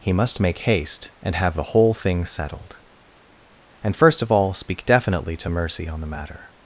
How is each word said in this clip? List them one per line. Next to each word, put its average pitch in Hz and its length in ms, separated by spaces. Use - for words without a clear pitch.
He 95 100
must - 260
make 90 200
haste - 520
and 90 140
have 85 220
the 76 180
whole 113 180
thing 90 320
settled! - 540
And 98 100
first 160 280
of 113 100
all 98 220
speak - 320
definitely 90 500
to - 140
Mercy 85 420
on 80 120
the 80 60
matter! 76 460